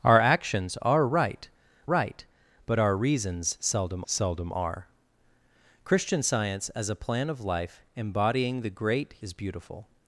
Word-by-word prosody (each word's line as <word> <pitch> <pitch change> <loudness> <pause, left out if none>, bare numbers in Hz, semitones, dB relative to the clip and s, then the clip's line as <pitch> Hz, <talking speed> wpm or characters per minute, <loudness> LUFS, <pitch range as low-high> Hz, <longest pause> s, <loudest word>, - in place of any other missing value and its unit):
Our 115 0 +10
actions 115 - +3
are - - +5
right - - 0 0.4
right, - - 0 0.4
but 115 0 +1
our 100 -3 +4
reasons 95 - 0
seldom 90 -2 -1
seldom 85 -2 -1
are. 90 0 -5 1.0
Christian 190 -5 +2
Science 105 -7 0
as 110 -2 -4
a 105 - -3
plan 125 +5 -3
of 140 -9 -6
life, 85 -2 -4
embodying 120 +4 0
the 110 - -4
great 110 +8 -2
is 105 -4 -9
beautiful. 95 +1 -10
105 Hz, 135 wpm, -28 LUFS, 90-120 Hz, 1.0 s, Our